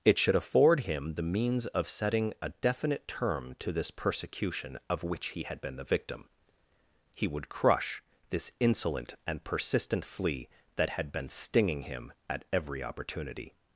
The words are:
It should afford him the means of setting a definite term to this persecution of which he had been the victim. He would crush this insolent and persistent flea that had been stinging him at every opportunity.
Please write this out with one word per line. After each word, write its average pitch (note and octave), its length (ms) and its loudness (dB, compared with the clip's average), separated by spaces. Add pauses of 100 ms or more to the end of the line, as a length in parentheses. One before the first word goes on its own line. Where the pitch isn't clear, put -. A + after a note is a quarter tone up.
It G#2 140 8
should G2 180 4
afford C#3+ 460 6
him D#2+ 320 -4
the E2 80 -2
means A#2 460 0
of F2+ 200 0
setting A2 540 0
a D#2 80 -4 (120)
definite B2+ 460 0
term C2+ 520 -4
to - 120 -4
this D#2+ 200 0
persecution - 880 -4 (100)
of E2+ 140 -2
which E2+ 260 -4
he E2 140 -6
had - 180 -8
been C2+ 140 -6
the C2+ 80 -10
victim. - 420 -2 (880)
He - 140 -2
would D2+ 220 -4
crush - 520 2 (300)
this - 280 -2
insolent D#2+ 560 0 (120)
and D#2 160 -6
persistent - 600 0
flea D#2+ 460 -4 (260)
that D#2+ 160 0
had D2+ 200 -6
been C#2 180 -6
stinging F2 520 2
him B1+ 300 -10 (180)
at C#2 220 -6
every D2 320 -2
opportunity. B1 680 -8 (220)